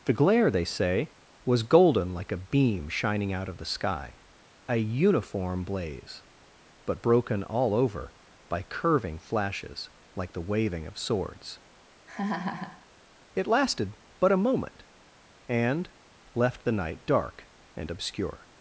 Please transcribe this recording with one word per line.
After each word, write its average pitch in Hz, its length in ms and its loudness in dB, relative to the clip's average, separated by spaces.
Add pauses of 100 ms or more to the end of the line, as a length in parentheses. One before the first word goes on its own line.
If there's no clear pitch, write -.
The 131 80 2
glare, 196 360 6
they 90 160 2
say, 98 480 0 (320)
was 123 180 2
golden 117 500 6
like 90 180 -6
a 95 60 -4
beam 98 520 0
shining 104 420 -2
out 92 180 -4
of 87 80 -12
the 92 80 -10
sky, 80 520 -4 (500)
a 120 100 0
uniform 110 880 0
blaze, 85 600 -8 (600)
but - 180 -4
broken 117 400 2
all 113 300 0
over 107 420 -2 (340)
by 90 140 -4
curving 113 560 -2
flashes - 720 -6 (260)
like 92 180 -6
the 90 80 -6
waving 95 440 -2
of 82 120 -14
swords. - 600 -6 (1800)
It 185 120 -2
lasted 220 500 0 (220)
but 190 140 6
a 190 40 6
moment 202 480 -2 (640)
and 123 420 0 (420)
left 117 340 0
the 120 80 2
night 87 340 -4
dark - 420 0 (260)
and 82 160 -8
obscure. - 560 -6 (140)